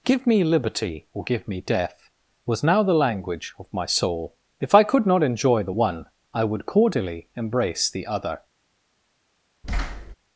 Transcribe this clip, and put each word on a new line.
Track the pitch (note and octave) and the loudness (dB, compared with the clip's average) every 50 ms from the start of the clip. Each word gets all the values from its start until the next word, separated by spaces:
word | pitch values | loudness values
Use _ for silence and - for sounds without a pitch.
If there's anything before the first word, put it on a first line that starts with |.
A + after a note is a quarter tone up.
| _ | _
"Give | - C4 B3 - | 2 0 2 2
me | B3 A3+ G#3 F3+ | 2 4 4 4
liberty | D#3 E3 D3+ A#2 - - - A2+ F2+ D#2+ D2+ _ _ _ | 4 2 2 2 -2 -4 -4 -4 -4 -6 -8 _ _ _
or | G#2 F2+ | -10 -4
give | - B2 A2 - | -2 -4 -4 -2
me | - F#2+ F#2 | -6 -8 -8
death," | - - A#2+ F#2+ F2 - - _ _ _ _ _ _ _ _ _ _ | -2 -2 0 0 0 -2 -6 _ _ _ _ _ _ _ _ _ _
was | - A#2 - - | -4 -2 0 2
now | D#3 F3+ G#3+ | 2 2 2
the | G#3 F#3+ F3 | 2 2 2
language | D#3 C#3+ B2 A2 G2 F2+ F#2+ F2 D#2+ - - - - | 2 2 2 0 -4 -4 -6 -6 -6 -8 -16 -16 -18
of | F#2+ _ | -16 _
my | - F#2+ F2 | -6 -6 -4
soul. | - - - A#2 F#2 F2 E2 E2 - _ _ _ _ _ _ | -2 -2 0 0 0 0 -2 -6 -10 _ _ _ _ _ _
If | C3+ - - | 0 6 6
I | G#3 | 6
could | G#3+ G#3+ - C4+ G#3+ | 6 6 2 2 2
not | F#3+ F3+ F#3 | 2 2 2
enjoy | D#3 C3 A#2+ G#2+ - C3 A#2+ A2 | 2 0 0 2 2 2 2 2
the | F#2+ F2+ | 0 -2
one, | F#2 G#2+ A#2 G2 F2 E2 - _ _ _ _ _ - | 0 0 0 0 0 -6 -12 _ _ _ _ _ -4
I | A#2 A2+ | -2 -2
would | G#2+ G#2+ G2+ - | -2 -2 -4 -6
cordially | - - G3+ A3+ A3+ - C3 G2 F2+ E2+ E2+ - _ _ | 0 2 2 2 4 2 -2 -4 -4 -6 -10 -12 _ _
embrace | B2 A2+ A2 A2+ B2+ A2+ F2+ E2 - - - | -8 -6 -2 0 0 0 0 -2 -2 -4 -4
the | - G2 E2+ | -4 -6 -6
other. | G#2 G#2+ G2 - F2 D#2 - _ _ _ _ _ _ _ _ _ _ _ _ _ _ _ _ _ _ _ _ _ _ _ _ - - - - - - - - - - - _ _ _ _ | -4 -6 -4 -4 -6 -6 -8 _ _ _ _ _ _ _ _ _ _ _ _ _ _ _ _ _ _ _ _ _ _ _ _ -8 -4 -2 -2 -2 -4 -8 -12 -14 -16 -20 _ _ _ _